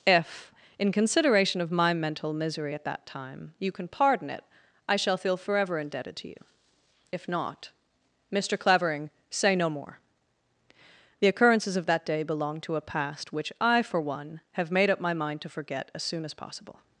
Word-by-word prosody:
If, 175 -4 +4 0.3
in 200 0 +2
consideration 210 - +4
of 170 0 -4
my 170 -1 +4
mental 155 -1 -3
misery 155 -1 -4
at 150 0 -9
that - - -6
time, 135 +1 -13
you 190 -1 -3
can 185 -4 -10
pardon 275 +4 +2
it, - - -9 0.4
I 205 - +3
shall 200 -2 +2
feel 185 -1 -1
forever 195 -2 0
indebted 150 -1 -8
to - - -9
you; - - -16 0.7
if - - -8
not" - - -5 0.6
"Mister 200 0 0
Clavering, 170 -6 +3 0.2
say 195 -3 +4
no 165 -2 +1
more. 145 -2 -10 1.2
The 200 - +7
occurrences 215 -2 +5
of 180 - -2
that 165 -1 +2
day 155 -1 -1
belong 155 -1 -4
to 160 0 -4
a 150 - -3
past 150 -1 -5
which 155 0 -5
I, 235 +1 +5
for 185 -8 -2
one, 150 +3 -8
have 180 -2 -3
made 195 +2 +5
up 190 - +1
my 175 -1 0
mind 150 -1 -4
to 170 - -10
forget 140 -3 -8
as - - -6
soon 165 -3 -4
as 150 - -10
possible. - - -14
170 Hz, 185 wpm, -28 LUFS, 155-195 Hz, 1.2 s, The